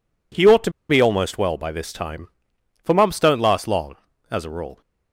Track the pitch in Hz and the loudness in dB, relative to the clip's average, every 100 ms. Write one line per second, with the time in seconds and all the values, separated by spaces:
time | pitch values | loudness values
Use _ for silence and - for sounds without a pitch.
0 | _ _ _ - 190 220 - - - 139 | _ _ _ 4 6 6 2 -8 0 4
1 | 120 98 92 - 95 78 80 80 78 - | 4 2 -2 -2 -4 -2 -8 -8 -10 -10
2 | 80 80 85 _ _ _ _ _ - 175 | -10 -10 -18 _ _ _ _ _ -2 2
3 | 208 - 160 131 113 98 - 95 73 - | 0 2 0 2 0 0 -2 -4 -6 -18
4 | _ _ _ 107 80 80 76 67 _ _ | _ _ _ -8 -8 -10 -12 -14 _ _
5 | _ | _